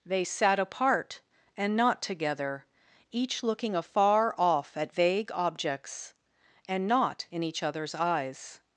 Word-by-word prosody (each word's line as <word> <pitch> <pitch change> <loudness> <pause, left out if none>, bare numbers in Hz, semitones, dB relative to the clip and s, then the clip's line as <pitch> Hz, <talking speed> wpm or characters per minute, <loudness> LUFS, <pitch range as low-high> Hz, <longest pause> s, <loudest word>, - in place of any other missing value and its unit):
They 185 0 -1
sat 195 +2 +3
apart, 255 +8 0 0.4
and 205 +2 0
not 240 +1 +4
together; 145 -6 -3 0.5
each 250 +1 -2
looking 225 -3 -1
afar 205 +6 +4
off 165 -4 +2
at 155 - -4
vague 180 +5 +2
objects, 165 -5 -4 0.5
and 190 0 -2
not 245 +2 +2
in 170 -1 -5
each 165 0 -3
other's 155 0 -4
eyes. 160 -6 -2
180 Hz, 130 wpm, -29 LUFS, 160-215 Hz, 0.5 s, not